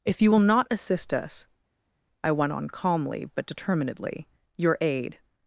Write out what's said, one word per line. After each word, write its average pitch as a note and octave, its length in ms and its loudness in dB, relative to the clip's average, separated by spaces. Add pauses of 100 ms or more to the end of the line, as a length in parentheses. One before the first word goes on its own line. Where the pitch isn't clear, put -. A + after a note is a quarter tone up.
"If - 160 0
you G#3+ 120 6
will G#3+ 100 8
not G#3+ 320 4
assist - 420 -2
us," - 360 -8 (760)
I D#3 80 2
went D3 180 0
on D3 160 -4
calmly, D3+ 720 -2
but D3 100 -6
determinedly, D3+ 800 -4 (300)
"your E3+ 240 2
aid. C3+ 400 -4 (260)